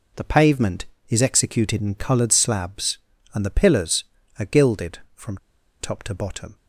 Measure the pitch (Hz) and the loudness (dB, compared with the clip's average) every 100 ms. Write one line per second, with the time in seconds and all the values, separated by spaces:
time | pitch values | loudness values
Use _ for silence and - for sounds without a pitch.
0 | _ - - 151 156 135 107 87 - _ | _ -14 0 4 4 4 0 -2 -12 _
1 | _ 113 131 - 104 - 107 107 104 98 | _ 0 2 0 0 -2 0 -2 -4 -6
2 | - 127 120 - - 104 90 - - - | -2 0 2 2 0 -2 -6 -8 -8 -8
3 | _ _ _ 104 98 - 202 120 82 - | _ _ _ -6 -2 4 4 4 0 -4
4 | - _ _ - 104 147 135 104 85 - | -6 _ _ -10 0 4 4 2 -6 -10
5 | - - - 98 _ _ _ _ - 104 | -20 -16 -12 -12 _ _ _ _ -10 -8
6 | - 92 101 - - - | -8 -6 -8 -8 -16 -18